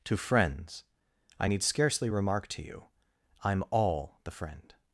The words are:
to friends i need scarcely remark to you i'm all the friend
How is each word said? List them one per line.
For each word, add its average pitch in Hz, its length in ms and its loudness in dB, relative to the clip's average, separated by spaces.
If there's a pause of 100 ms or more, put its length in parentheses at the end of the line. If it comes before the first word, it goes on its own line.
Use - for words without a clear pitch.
to 107 120 0
friends 85 640 0 (560)
i 101 80 2
need 98 180 2
scarcely 143 460 2
remark 101 420 0
to - 140 -8
you - 220 -14 (580)
i'm 98 280 0
all 87 540 0
the - 60 -8
friend 76 440 -12 (180)